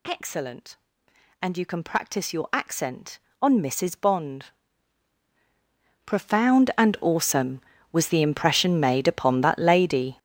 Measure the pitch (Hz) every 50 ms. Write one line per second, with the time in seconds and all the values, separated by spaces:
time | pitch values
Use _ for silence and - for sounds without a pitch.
0 | _ 339 349 - - - - 170 139 127 120 - _ - - _ _ _ _ _
1 | _ _ _ _ _ _ _ _ - 185 180 180 180 - - 170 160 - - -
2 | - _ - 202 180 - - 160 - - - 277 277 - - - 156 127 127 -
3 | - - - - _ _ _ _ - 285 269 220 156 135 - - 185 180 - _
4 | - 202 196 175 156 143 135 135 - - _ _ _ _ _ _ _ _ _ _
5 | _ _ _ _ _ _ _ _ _ _ _ _ _ _ _ _ _ _ _ _
6 | _ - 220 196 - - 208 208 226 254 254 262 262 - - - 226 214 196 -
7 | - 170 165 165 - - - 139 127 131 131 131 _ _ _ _ _ _ - 165
8 | 160 - - 160 151 151 147 - - 160 151 - - 180 175 165 143 127 123 135
9 | 135 170 - - - 135 127 127 131 156 - - 165 170 175 180 185 165 151 131
10 | 127 131 127 _